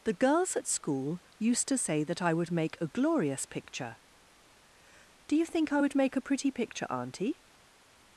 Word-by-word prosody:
The 220 - +1
girls 330 - +3
at 485 - -2
school 150 +2 -1 0.2
used 235 +2 +3
to 275 - +2
say 155 -10 +1
that 175 +2 -4
I 170 -1 +4
would 170 +1 0
make 160 -2 -1
a 170 - -1
glorious 245 - +1
picture. - - -9 1.3
Do 295 - +2
you 330 +2 +4
think 325 -3 0
I 290 0 +4
would 285 0 +3
make 270 -2 +3
a 265 - +1
pretty 275 +1 0
picture, 230 -3 -4
auntie?" 130 - -4
240 Hz, 175 wpm, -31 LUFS, -, 1.3 s, I